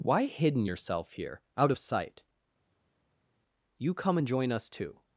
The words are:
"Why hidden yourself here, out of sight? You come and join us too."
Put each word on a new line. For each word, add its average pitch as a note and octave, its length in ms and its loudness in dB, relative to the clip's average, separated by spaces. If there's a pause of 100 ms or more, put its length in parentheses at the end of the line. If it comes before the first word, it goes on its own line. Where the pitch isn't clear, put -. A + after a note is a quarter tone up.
"Why F3 220 4
hidden C#3+ 400 2
yourself F2+ 480 -4
here, D2+ 300 -10 (160)
out C#3+ 140 4
of C3 100 2
sight? - 420 -4 (1600)
You F3 160 0
come F3+ 240 2
and D3 100 2
join B2+ 240 0
us A#2 180 -2
too." - 300 -8 (180)